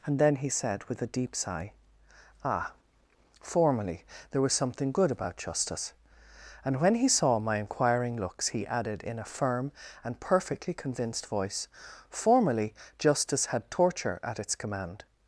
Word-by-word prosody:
And 145 -2 0
then 150 -1 +6
he 140 +1 -3
said, 100 -5 -1
with 125 -1 -5
a 120 - -7
deep 125 -1 -3
sigh: - - -4 0.7
"Ah! - - -2 0.7
Formerly 120 - +1 0.3
there 135 - +1
was 135 -1 +3
something 135 +1 +1
good 185 +5 +4
about - - -5
justice!" - - -2 0.7
And 135 +1 0
when 190 +6 +6
he 255 +3 +4
saw 135 - +6
my 110 0 0
inquiring 120 +3 +1
looks, 95 -5 -1
he - - -4
added 105 -2 -3
in 115 -1 -7
a 110 - -10
firm 130 0 -1 0.3
and 120 +1 -7
perfectly 185 -1 0
convinced 125 -7 -5
voice: 100 -2 -3 0.4
"Formerly, 175 - +4 0.2
justice 145 -2 +3
had 120 -3 -3
torture 180 0 +1
at - - -6
its - - -1
command." 100 -2 -7
125 Hz, 155 wpm, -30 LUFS, 110-150 Hz, 0.7 s, then